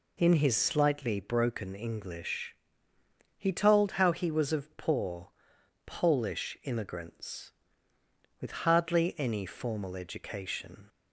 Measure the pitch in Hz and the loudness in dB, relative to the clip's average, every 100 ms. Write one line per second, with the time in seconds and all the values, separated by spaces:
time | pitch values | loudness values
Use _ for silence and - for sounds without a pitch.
0 | _ _ 170 165 143 113 - 147 147 143 | _ _ 4 6 4 2 0 2 2 2
1 | 131 101 98 117 120 - 95 98 117 110 | -2 -4 0 2 2 0 -8 -6 -6 -6
2 | 92 85 - - - _ _ _ _ _ | -6 -8 -6 -6 -8 _ _ _ _ _
3 | _ _ _ _ 190 180 208 208 208 - | _ _ _ _ -4 2 6 6 4 4
4 | 185 165 175 156 139 151 - - - 135 | 2 4 0 0 2 0 -4 -4 0 2
5 | 95 87 90 _ _ _ _ _ - - | 0 -6 -12 _ _ _ _ _ -16 0
6 | 175 139 107 82 - - - 117 101 87 | 2 4 2 -4 -8 -8 -4 -4 -4 -8
7 | 85 _ - - - _ _ _ _ _ | -10 _ -14 -14 -16 _ _ _ _ _
8 | _ _ _ _ 123 - 170 170 165 170 | _ _ _ _ -10 -2 2 2 4 0
9 | 170 - 131 107 95 - 123 110 95 92 | 0 -2 -2 -2 -4 -6 -4 -4 -4 -6
10 | 90 87 - 101 95 - 90 98 101 _ | -8 -10 -8 -10 -8 -10 -10 -18 -20 _
11 | _ | _